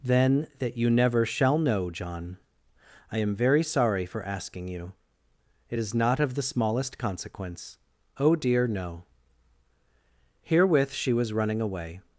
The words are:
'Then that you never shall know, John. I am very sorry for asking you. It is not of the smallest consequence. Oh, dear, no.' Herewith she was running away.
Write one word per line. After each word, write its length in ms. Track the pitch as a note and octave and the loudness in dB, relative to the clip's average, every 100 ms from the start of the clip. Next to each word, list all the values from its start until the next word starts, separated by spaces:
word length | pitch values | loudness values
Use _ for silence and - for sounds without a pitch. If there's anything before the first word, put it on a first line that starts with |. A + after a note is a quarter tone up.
'Then 440 | C3 B2+ C3 C#3 D#3 _ | 2 4 4 2 0 _
that 180 | B2 A#2 | -6 0
you 120 | A#2 | 2
never 360 | A#2 B2 A#2 | 4 4 2
shall 320 | A2+ - C3 D#3 | 0 2 2 2
know, 320 | D3+ G#2 F2+ | 0 0 -2
John. 480 | E2+ F2 E2+ F2 F#2 _ _ _ _ - - _ | -6 -8 -8 -10 -14 _ _ _ _ -20 -20 _
I 80 | A2+ | -2
am 160 | G#2 | -2
very 280 | G2+ B2 D3 | 0 4 4
sorry 420 | E3 C#3+ A#2+ G2 | 2 2 2 0
for 180 | F2+ A2 | -4 -6
asking 440 | G2 G2 - F#2 F2+ | -6 -8 -8 -10 -8
you. 260 | F2+ F2+ - _ _ _ _ _ _ _ | -8 -10 -14 _ _ _ _ _ _ _
It 100 | A#2+ | -6
is 160 | G#2+ | -2
not 260 | A2+ A#2 C3 | 0 2 2
of 160 | C#3+ C3 | 0 -2
the 60 | |
smallest 560 | C3 - A2 A#2 C3 - | -4 0 0 0 -4 -6
consequence. 800 | A#2 F2+ G#2 - F#2 F2 - - _ _ _ - | -6 -6 -10 -10 -10 -10 -16 -20 _ _ _ 0
Oh, 180 | D3 E3 | 2 2
dear, 300 | C3+ B2 B2 | 2 2 2
no.' 380 | G2+ F2+ F2 - _ _ _ _ _ _ _ _ _ _ _ _ _ | -2 -4 -10 -16 _ _ _ _ _ _ _ _ _ _ _ _ _
Herewith 500 | - E3 F#3+ D3+ C#3 | 0 2 6 4 2
she 200 | - - | -2 0
was 220 | A#2+ A#2 | 0 0
running 260 | G#2+ G#2+ A2 | 0 0 0
away. 400 | A2 F#2 E2 F2+ _ | -2 -4 -8 -12 _